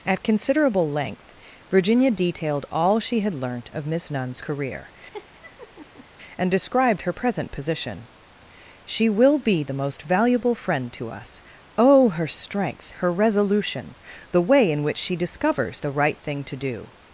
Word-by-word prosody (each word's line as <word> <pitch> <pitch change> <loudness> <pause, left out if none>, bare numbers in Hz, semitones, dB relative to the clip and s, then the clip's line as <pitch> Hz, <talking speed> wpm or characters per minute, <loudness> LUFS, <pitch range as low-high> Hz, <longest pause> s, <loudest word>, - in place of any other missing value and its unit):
At 190 0 0
considerable 225 - +2
length 145 -1 -6 0.4
Virginia 225 +8 +4
detailed 170 - -2
all 180 +8 +2
she 230 +1 -1
had 210 -4 -2
learnt 125 -3 -7
of 155 -1 -8
Miss 165 +3 -3
Nunn's 130 -3 -5
career, 145 -4 -7 1.5
and 180 0 0
described 225 +3 +2
her 175 - -2
present 225 - -3
position. 155 +3 -5 0.8
"She 225 0 +2
will 265 +8 +5
be 200 -11 +1
the 135 - -8
most 140 0 -5
valuable 240 +5 +2
friend 145 - -4
to 120 -3 -8
us. - - -11 0.4
Oh, 265 0 +8
her 165 -3 -4
strength, 195 +6 -1
her 180 -1 0
resolution! 205 +1 0 0.3
The 175 -1 +3
way 255 - +5
in 150 -1 -1
which 150 - -2
she 180 - -1
discovers 290 - -1
the 145 - -4
right 145 +1 0
thing 140 -2 -6
to 140 - -8
do! 130 -5 -7
180 Hz, 150 wpm, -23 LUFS, 145-225 Hz, 1.5 s, Oh